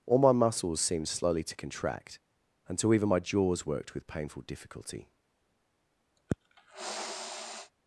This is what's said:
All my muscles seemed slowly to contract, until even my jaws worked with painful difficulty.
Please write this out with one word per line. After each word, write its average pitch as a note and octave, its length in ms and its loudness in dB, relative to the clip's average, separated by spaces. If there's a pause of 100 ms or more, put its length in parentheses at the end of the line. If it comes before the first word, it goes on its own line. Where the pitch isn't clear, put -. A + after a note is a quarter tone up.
All A#2+ 100 6
my C3+ 140 8
muscles A2+ 500 2
seemed D#2+ 260 0
slowly E2 360 0
to - 120 -8
contract, - 640 -6 (480)
until G#2+ 260 2
even G#2 160 4
my F#2 120 4
jaws F2+ 460 2
worked D2 280 -4
with - 140 -8
painful D2 360 -8
difficulty. - 680 -14 (2750)